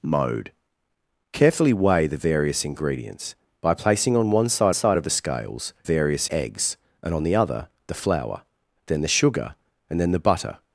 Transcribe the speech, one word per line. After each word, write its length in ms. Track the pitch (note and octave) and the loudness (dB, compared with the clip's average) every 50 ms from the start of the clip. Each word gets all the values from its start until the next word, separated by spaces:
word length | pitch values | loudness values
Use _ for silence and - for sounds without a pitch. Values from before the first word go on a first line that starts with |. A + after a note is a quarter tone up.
| - | -2
Mode. 480 | D#2+ D#2 C#2+ C2+ B1 A#1 A1 G1+ - _ _ _ _ _ _ _ _ _ _ _ _ _ _ _ _ | 0 0 0 0 -2 -4 -6 -8 -12 _ _ _ _ _ _ _ _ _ _ _ _ _ _ _ _
Carefully 420 | - - C#3+ D#3 - - E3 C#3+ A#2 | 2 4 4 4 4 4 2 2 4
weigh 340 | F#2+ F#2+ G2 F#2 E2+ D#2 | 4 4 4 4 4 2
the 100 | D2+ D2 | 0 -2
various 480 | D2 - E2 D#2+ D2+ D2+ D2+ C#2 - - | -2 0 0 2 2 0 0 -2 -4 -4
ingredients, 720 | D2 C#2+ C#2 D2+ C#2+ C2+ B1+ A1+ G#1 G1+ - - - - _ _ _ _ _ | -6 -6 -4 -4 -4 -4 -4 -8 -12 -14 -14 -14 -14 -14 _ _ _ _ _
by 140 | - E2 E2+ | 0 0 0
placing 420 | - - G#2+ G#2 G#2+ - C3 A#2+ | 2 2 2 2 2 2 2 2
on 140 | A#2 A2+ G#2+ | 2 2 2
one 180 | G#2 A2 A2+ A#2+ | 2 2 2 2
side 240 | - - A2 F#2+ F2+ | 0 2 2 2 2
side 240 | - - G#2+ F#2+ | 2 2 2 2
of 80 | E2+ C#2+ | 2 0
the 80 | - | -2
scales 640 | - - - D#2 C2 A#1+ A1 G1+ G#1 A#1+ - - _ _ | -4 -4 -4 -4 -6 -6 -6 -8 -10 -10 -12 -12 _ _
various 480 | _ - E2 D#2+ D2+ D2 D2 C#2+ - - | _ -2 0 2 2 0 0 -2 -2 -4
eggs, 460 | - D#2+ C2+ A1 G1+ - - - - _ _ _ _ _ - | -2 -4 -4 -6 -6 -6 -6 -6 -6 _ _ _ _ _ -6
and 120 | E2 E2+ | -4 -2
on 80 | D#2 D#2 | 0 0
the 120 | E2 F#2 | 2 2
other 340 | A2 A2 D#2 B1 A1+ - - _ _ _ | 2 2 0 -2 -8 -8 -12 _ _ _
the 100 | - - | -12 -10
flour; 460 | - - G2+ F2+ D2+ B1 A1 G1+ - _ _ _ _ _ _ _ _ _ | -4 -2 0 0 0 -2 -6 -8 -12 _ _ _ _ _ _ _ _ _
then 160 | - D#2+ D2+ D2+ | -4 -2 -2 0
the 120 | D#2+ - | 0 0
sugar, 400 | - - D3 A#2 D2 A#1 - - _ _ _ _ _ _ | 2 2 2 2 0 -6 -6 -12 _ _ _ _ _ _
and 140 | _ D#2+ E2+ | _ -2 0
then 120 | F2 F2 F2+ | 2 2 2
the 60 | F2 | 2
butter. 380 | - G#2 F#2 - - - - - _ _ | 2 2 2 2 -2 -10 -12 -12 _ _